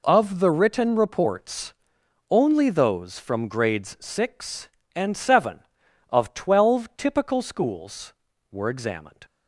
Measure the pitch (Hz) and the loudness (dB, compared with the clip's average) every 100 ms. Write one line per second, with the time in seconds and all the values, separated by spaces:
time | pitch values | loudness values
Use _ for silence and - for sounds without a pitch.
0 | - 190 208 185 185 156 214 233 233 220 | 4 4 2 0 2 4 2 2 0 2
1 | 214 - 147 92 - - - _ _ _ | 0 0 -2 -2 -10 -14 -14 _ _ _
2 | _ _ _ 214 294 302 277 160 120 90 | _ _ _ 2 4 2 2 2 2 0
3 | 90 - - 117 110 110 113 107 98 - | -8 -16 -6 -4 -4 0 0 0 -6 -16
4 | - - 247 _ - - - _ _ 175 | -10 -6 -6 _ -14 -14 -16 _ _ -6
5 | 196 202 - 254 120 80 _ _ _ _ | -4 -4 4 4 2 -12 _ _ _ _
6 | _ 123 110 - - 196 214 247 226 - | _ 0 0 -8 2 4 4 2 -4 -6
7 | 277 285 277 254 - - 135 90 82 - | -2 -2 -2 -4 -4 -6 -6 -6 -14 -16
8 | - _ _ _ _ 98 107 127 113 85 | -18 _ _ _ _ -6 -6 -4 -8 -8
9 | 76 _ - _ | -14 _ -20 _